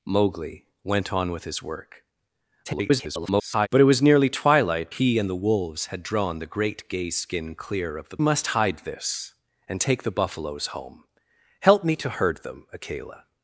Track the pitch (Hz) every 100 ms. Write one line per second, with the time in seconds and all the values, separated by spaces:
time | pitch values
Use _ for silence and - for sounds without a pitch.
0 | - 98 101 82 78 - _ _ 95 101
1 | 92 95 87 85 85 - 80 80 - -
2 | _ _ _ _ _ _ - 87 101 135
3 | 76 82 82 101 - 110 104 135 135 123
4 | 143 147 135 - 143 147 98 82 80 -
5 | 127 110 98 92 101 107 85 78 - 92
6 | 82 107 95 82 80 101 107 - - 92
7 | 87 - - 87 80 80 - 101 85 76
8 | - - 151 147 - 113 107 78 - 69
9 | - - - _ _ _ - 98 - 127
10 | 113 95 92 - 78 73 - 69 65 -
11 | _ _ _ _ _ _ 185 202 165 156
12 | 131 - 92 76 64 65 _ - - 73
13 | 65 - _ _